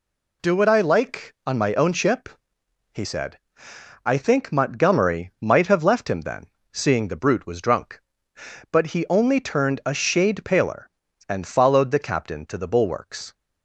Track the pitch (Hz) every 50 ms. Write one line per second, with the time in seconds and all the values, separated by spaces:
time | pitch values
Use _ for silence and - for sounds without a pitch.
0 | _ _ _ _ _ _ _ _ - 170 175 185 208 214 220 220 190 151 165 214
1 | 254 - - - - - _ _ _ 139 131 117 104 104 104 113 147 175 170 -
2 | - 175 247 247 _ - - _ _ _ _ _ _ _ _ _ _ _ _ -
3 | 101 - - 80 69 69 - _ _ _ _ _ - - - - - - - _
4 | _ 117 127 143 - - 247 269 - - 156 139 135 - 123 110 156 180 196 139
5 | 95 87 85 85 90 92 _ _ 110 107 120 151 180 - 202 175 151 185 240 233
6 | - - 104 82 76 73 58 50 - _ _ _ _ _ _ - - 151 131 117
7 | 110 90 87 80 - 143 131 95 - - 87 87 - 120 120 101 - _ - _
8 | _ _ _ _ _ _ _ - - - - - - _ - 160 160 156 - 175
9 | 160 - 170 202 233 254 277 262 - - - 147 139 135 139 135 _ 135 143 -
10 | - - - 170 185 214 208 190 _ - 185 175 113 80 - - - _ _ _
11 | _ _ _ _ - - 101 98 90 - - 131 127 135 139 135 139 127 139 147
12 | - - 90 80 - - 80 76 78 - - 90 90 87 107 120 113 92 73 -
13 | - _ - - - - _ _ _ _ _ _